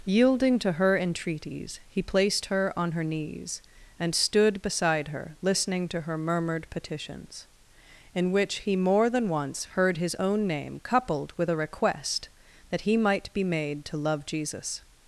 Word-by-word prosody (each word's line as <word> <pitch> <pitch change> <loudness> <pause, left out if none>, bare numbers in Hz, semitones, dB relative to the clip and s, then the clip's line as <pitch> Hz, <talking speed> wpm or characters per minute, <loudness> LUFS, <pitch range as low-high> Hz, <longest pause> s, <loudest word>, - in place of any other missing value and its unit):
Yielding 250 +5 +5
to 195 -3 +1
her 190 +3 +4
entreaties, 165 -5 -5
he 195 - -2
placed 195 +2 +2
her 195 -1 +1
on 175 -1 -1
her 165 0 -2
knees, 155 -1 -5 0.4
and 170 -1 -1
stood 210 -1 +5
beside 160 -6 +1
her, 150 +1 -10
listening 185 -1 +1
to 170 0 -4
her 160 0 -5
murmured 165 0 -2
petitions, 155 -2 -10 0.7
in 180 0 +1
which 200 0 +2
he 205 -2 0
more 190 +5 +4
than 240 -4 +1
once 150 -4 -3
heard 185 -2 +3
his 175 0 -1
own 205 +2 +1
name 150 -5 -4
coupled 235 - 0
with 170 -1 0
a 170 - +1
request 155 0 -1 0.4
that 175 -1 -2
he 215 +4 +3
might 200 -3 +2
be 200 - 0
made 150 -5 -2
to 155 - -7
love 150 -1 -2
Jesus. 155 -2 -5
175 Hz, 165 wpm, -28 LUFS, 160-200 Hz, 0.7 s, Yielding